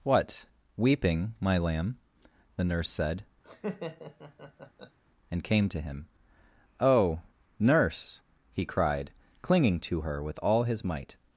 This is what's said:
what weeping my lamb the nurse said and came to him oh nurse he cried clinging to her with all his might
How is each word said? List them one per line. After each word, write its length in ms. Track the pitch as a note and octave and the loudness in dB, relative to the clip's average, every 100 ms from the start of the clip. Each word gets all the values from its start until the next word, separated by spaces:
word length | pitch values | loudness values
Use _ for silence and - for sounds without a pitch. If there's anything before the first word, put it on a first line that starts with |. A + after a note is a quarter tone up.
what 420 | C#3 B2+ D#2+ - - _ _ - | 4 2 2 -10 -18 _ _ 0
weeping 580 | A#2+ C#3 F2 E2 G2+ - | 2 4 2 2 -2 -2
my 200 | F#2+ F#2 | 2 2
lamb 400 | E2+ D#2+ F#2+ B2+ _ _ - _ _ | 2 0 -2 -6 _ _ -20 _ _
the 80 | - | -4
nurse 260 | F2+ E2+ D#2+ | 0 0 0
said 340 | - D#2 F2+ - _ - - D#4 - E3+ - D#3 - D3 _ C#3+ _ - _ - _ _ _ _ | 0 -2 -4 -10 _ -20 -10 -10 -8 -12 -12 -20 -20 -20 _ -20 _ -20 _ -20 _ _ _ _
and 120 | F2 | -8
came 260 | - G#2+ G2+ | 0 2 2
to 120 | D#2+ | -2
him 260 | D2 C#2 D#2+ _ _ _ _ _ _ _ | -6 -10 -12 _ _ _ _ _ _ _
oh 420 | C3 B2+ F#2 D#2+ - _ _ _ | 4 4 4 0 -10 _ _ _
nurse 600 | A2+ D#3 F#2+ - - - _ _ _ | 2 4 2 -2 -14 -16 _ _ _
he 100 | - | -8
cried 480 | F2+ - D#2+ C#2+ C#2 - _ _ | -4 0 0 0 -6 -14 _ _
clinging 380 | - F3+ B2+ F2 - | 0 2 4 0 -2
to 140 | E2 | -4
her 180 | D#2 D2 | -4 -6
with 180 | D2+ - | -6 -4
all 220 | F#2+ A2 | 0 2
his 200 | A#2+ A2 | 0 -2
might 320 | F#2 D2+ C2+ - _ | -4 -6 -8 -20 _